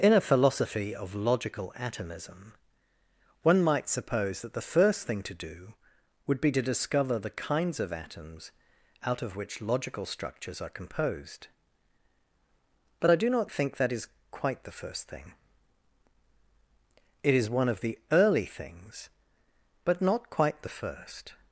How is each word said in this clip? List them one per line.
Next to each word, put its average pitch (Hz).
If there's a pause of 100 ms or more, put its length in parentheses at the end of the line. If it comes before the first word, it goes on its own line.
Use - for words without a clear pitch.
In 208
a 208
philosophy 123
of 95
logical 107
atomism 92 (920)
one 185
might 151
suppose 104
that -
the -
first 196
thing 104
to 101
do 87 (520)
would 139
be 147
to 131
discover 127
the 101
kinds 160
of 87
atoms 82 (520)
out 123
of 98
which 101
logical 107
structures -
are 85
composed. 90 (1500)
But 170
I 170
do 202
not 247
think -
that 123
is 113 (240)
quite -
the -
first -
thing; 76 (1900)
it 143
is 117
one 127
of 113
the 113 (140)
early 165
things, 85 (720)
but 175
not 190
quite -
the -
first. - (180)